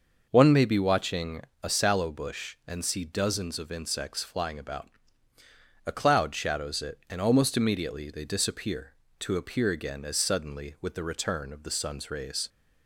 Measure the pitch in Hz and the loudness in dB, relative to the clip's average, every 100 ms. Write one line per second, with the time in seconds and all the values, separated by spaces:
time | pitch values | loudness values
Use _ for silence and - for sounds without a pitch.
0 | _ _ _ 117 147 143 120 104 95 95 | _ _ _ 8 10 8 6 4 4 2
1 | - 92 82 80 - _ 85 - 101 101 | 2 -4 -4 -8 -14 _ -4 2 4 2
2 | 82 71 71 - - - - 87 - 98 | 0 -4 -8 -8 -14 -16 -10 -6 -4 -4
3 | 82 101 101 98 87 82 80 85 80 - | -4 0 0 0 -4 -8 -8 -8 -6 -6
4 | 69 - - 92 82 73 67 69 - _ | -6 -8 -6 -4 -4 -6 -8 -10 -10 _
5 | _ _ _ _ - - _ _ - - | _ _ _ _ -20 -20 _ _ -10 2
6 | 147 139 78 - 82 76 73 73 71 - | 4 4 2 -2 -2 -2 -4 -6 -8 -12
7 | _ 90 107 127 131 123 110 98 78 71 | _ 0 4 6 4 2 0 0 -4 -6
8 | 73 76 76 98 - - 107 87 - _ | -10 -10 -6 -2 -2 -2 -6 -6 -8 _
9 | _ _ - 90 - - 113 82 73 69 | _ _ -2 -2 -2 0 0 0 -6 -8
10 | 73 73 - 92 76 71 71 76 92 - | -4 -2 0 0 -2 -10 -10 -8 -8 -6
11 | 82 - - 80 69 73 78 - 78 71 | -6 -4 -4 -4 -6 -12 -8 -6 -6 -8
12 | - 76 67 - - _ _ _ | -8 -8 -6 -8 -8 _ _ _